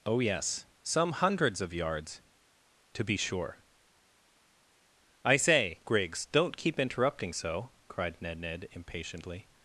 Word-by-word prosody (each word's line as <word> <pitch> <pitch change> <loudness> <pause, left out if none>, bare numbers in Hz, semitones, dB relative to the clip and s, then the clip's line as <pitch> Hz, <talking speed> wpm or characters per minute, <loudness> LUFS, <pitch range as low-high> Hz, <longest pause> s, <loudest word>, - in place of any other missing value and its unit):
"Oh 110 +3 +1
yes, 100 - 0 0.2
some 165 +2 +2
hundreds 180 - +2
of 90 -2 -5
yards." 80 -2 -4 0.7
"To - - -3
be - - +1
sure!" - - -3 1.7
"I - - +8
say, - - +5
Griggs, 95 -7 0
don't 160 +4 +3
keep 165 -3 -2
interrupting 125 -7 0
so," 80 - -4 0.2
cried 85 -1 -5
Ned 85 -1 -7
Ned 85 +2 -7
impatiently. 85 +2 -10
90 Hz, 125 wpm, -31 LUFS, 85-130 Hz, 1.7 s, I